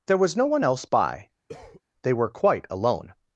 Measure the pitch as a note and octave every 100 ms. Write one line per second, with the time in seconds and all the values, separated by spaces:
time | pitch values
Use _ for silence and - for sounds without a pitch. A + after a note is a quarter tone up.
0 | - F#3+ F#3+ F3+ C#4 D4+ D3 C3 - A#2+
1 | D2 B1+ - _ _ - - - _ _
2 | B2+ A#2+ A2+ - G3+ A#2 - F#2+ A#2 F#2+
3 | - _ _